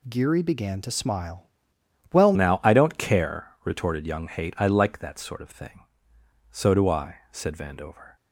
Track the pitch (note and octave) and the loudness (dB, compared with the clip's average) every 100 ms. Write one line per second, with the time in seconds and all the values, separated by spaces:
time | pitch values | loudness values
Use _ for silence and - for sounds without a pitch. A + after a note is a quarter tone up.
0 | B2+ A#2+ C3 E3+ E3+ C3 G2+ F#2+ A2 - | -6 -2 0 0 0 -4 -4 -6 -6 -6
1 | B2+ G2 E2+ E2+ _ _ _ _ _ _ | -4 -6 -6 -12 _ _ _ _ _ _
2 | _ F3 G3+ C3+ F#2 F#2+ A2 A#2 D#3 - | _ 4 6 4 2 4 6 6 4 0
3 | - G2+ D#2 D#2+ - _ - E2+ F2 D#2 | 0 0 0 -6 -14 _ -8 -4 -4 -4
4 | D#2+ D#2+ E2 - E2+ - G2+ G2+ G#2 - | -6 -8 -8 -8 -8 -2 2 4 2 -2
5 | D#2 - - - - - - - _ _ | -16 -14 -14 -14 -16 -16 -18 -18 _ _
6 | _ _ _ _ _ - G#2 F#2+ F#2+ D#2 | _ _ _ _ _ 0 2 4 2 0
7 | D2+ - _ - - D#2 C#2+ C2+ D2 - | -4 -16 _ -10 -10 -10 -14 -14 -16 -18
8 | - _ _ | -20 _ _